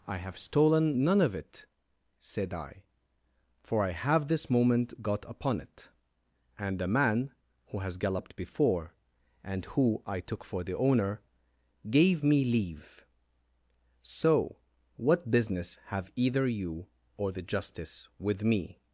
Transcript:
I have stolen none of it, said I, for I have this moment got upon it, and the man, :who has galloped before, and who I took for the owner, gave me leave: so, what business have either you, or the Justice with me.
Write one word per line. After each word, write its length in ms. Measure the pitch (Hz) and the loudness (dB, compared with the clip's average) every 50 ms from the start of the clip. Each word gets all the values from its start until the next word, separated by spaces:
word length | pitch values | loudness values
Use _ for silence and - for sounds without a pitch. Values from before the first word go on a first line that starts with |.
| _ | _
I 100 | - 98 | -6 -6
have 200 | 90 90 95 90 | -6 -6 -8 -8
stolen 640 | - - - - 143 151 156 160 160 160 156 143 123 135 | -8 -10 -2 2 4 4 4 4 4 2 2 2 2 2
none 180 | 160 196 202 | 4 4 4
of 140 | 175 120 95 | 2 2 0
it, 300 | 82 - _ - - - _ _ _ _ _ _ _ _ _ _ _ | -4 -8 _ -18 -20 -20 _ _ _ _ _ _ _ _ _ _ _
said 340 | - - - 110 98 90 92 | -14 -8 -4 -4 -4 -4 -4
I, 300 | 85 73 69 - 98 _ _ _ _ _ _ _ _ _ _ _ _ _ _ _ _ - | -8 -8 -10 -14 -18 _ _ _ _ _ _ _ _ _ _ _ _ _ _ _ _ -6
for 200 | - 120 107 98 | -2 0 0 0
I 80 | 92 | 0
have 360 | 85 87 113 135 156 160 147 | -2 -4 0 2 2 2 2
this 220 | 143 165 156 - - | 0 -2 -2 0 2
moment 520 | 123 120 120 123 120 120 120 120 - - | 4 6 6 6 4 4 2 -2 -6 -6
got 240 | 104 107 101 104 - - | -2 -2 -2 -2 -2 -10
upon 320 | 117 _ - 139 117 80 | -14 _ -2 0 0 0
it, 280 | - - _ - - - _ _ _ _ _ _ _ _ _ _ _ _ _ | -4 -10 _ -20 -20 -20 _ _ _ _ _ _ _ _ _ _ _ _ _
and 220 | - 101 98 95 90 | -6 -4 -4 -2 -2
the 80 | 92 | 0
man, 440 | 90 107 135 143 117 107 117 131 139 _ _ _ _ _ _ _ | 0 2 2 2 2 2 0 -2 -4 _ _ _ _ _ _ _
:who 120 | _ - 101 | _ -6 -4
has 180 | 95 95 87 | -4 -4 -4
galloped 400 | 92 101 98 95 92 - - - | -2 -2 -2 -2 -4 -6 -8 -10
before, 580 | - 90 - - - 151 123 95 87 80 82 _ _ _ _ _ _ _ _ _ _ - | -10 -10 -10 0 0 2 2 2 0 -4 -10 _ _ _ _ _ _ _ _ _ _ -8
and 200 | - 95 95 92 | -4 -4 -4 -4
who 360 | - - 139 131 117 107 - _ | -2 0 2 2 2 2 0 _
I 140 | - 101 92 | -6 -6 -6
took 240 | - - 117 - - | -4 -6 -8 -8 -8
for 200 | - - 92 87 | -8 -6 -6 -4
the 120 | 90 90 | -4 -2
owner, 460 | - 131 135 135 117 98 98 104 - _ _ _ _ _ _ _ _ _ _ _ _ - 107 | 0 2 2 2 2 2 0 -4 -6 _ _ _ _ _ _ _ _ _ _ _ _ -8 2
gave 340 | 113 143 170 190 180 151 143 | 4 4 4 4 2 2 2
me 200 | 147 147 143 135 | 4 4 4 4
leave: 640 | 123 120 117 101 87 78 73 76 - - - - _ _ _ _ _ _ _ _ _ _ _ _ _ _ _ _ _ _ _ | 2 2 0 0 -2 -6 -12 -14 -18 -20 -20 -20 _ _ _ _ _ _ _ _ _ _ _ _ _ _ _ _ _ _ _
so, 560 | _ - - - - 160 160 123 78 - - _ _ _ _ _ _ _ _ | _ -2 0 2 4 4 4 4 2 -2 -8 _ _ _ _ _ _ _ _
what 340 | - 117 135 170 175 - 113 | -2 2 2 2 2 2 2
business 480 | 113 120 113 107 98 87 87 - - - - | 2 2 2 2 -2 -2 -2 -4 -8 -8 -10
have 240 | - - 98 90 - _ | -6 -6 -6 -6 -6 _
either 300 | 123 123 127 123 135 135 | 0 0 2 2 2 0
you, 420 | 127 117 104 92 85 80 82 92 _ _ _ _ _ _ | 0 0 -2 -4 -4 -6 -8 -10 _ _ _ _ _ _
or 160 | - 101 98 | -4 -4 -4
the 100 | 90 92 | -4 -6
Justice 680 | 87 - - 98 - - _ - 80 - - - - - _ _ | -6 -2 -4 -2 -2 -4 _ -8 -8 -6 -6 -8 -8 -12 _ _
with 240 | 95 104 104 98 | -2 -2 -2 0
me. 380 | 104 113 117 98 80 - - _ _ _ | 2 0 0 0 -2 -6 -14 _ _ _